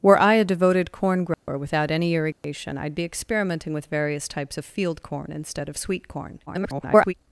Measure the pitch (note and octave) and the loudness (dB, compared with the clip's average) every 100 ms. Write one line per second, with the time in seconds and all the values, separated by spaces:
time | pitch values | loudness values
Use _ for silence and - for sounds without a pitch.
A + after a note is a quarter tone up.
0 | G3 G3 G3+ A3 G3 F3+ F#3 F#3 F3 - | 8 8 8 6 4 4 4 4 0 -2
1 | F#3+ F#3 F3 E3 - C#3+ C#3+ D#3 D3+ D#3+ | 0 0 -2 -4 -4 -6 -2 0 2 0
2 | E3+ E3 D#3 - D3 C#3+ - C#3 D3+ D3+ | 2 2 0 -4 -10 -8 -8 -6 -6 -6
3 | E3+ - - A3 F#3+ E3 - D3+ - D3+ | -6 -8 -2 -2 0 -4 -4 -6 -4 -2
4 | D3 D3 - - C#3+ - - - F3+ D#3+ | -2 -2 -6 -8 -6 -8 -8 -4 -2 -4
5 | - C#3+ C#3+ D3+ D#3 - C#3+ D3 - F#3+ | -8 -10 -8 -10 -8 -8 -8 -8 -6 -6
6 | - C#3+ F2 - - - - C#3+ - G#3+ | -6 -12 -12 -14 -10 -8 -6 -6 4 4
7 | G3+ F3+ _ | 4 -4 _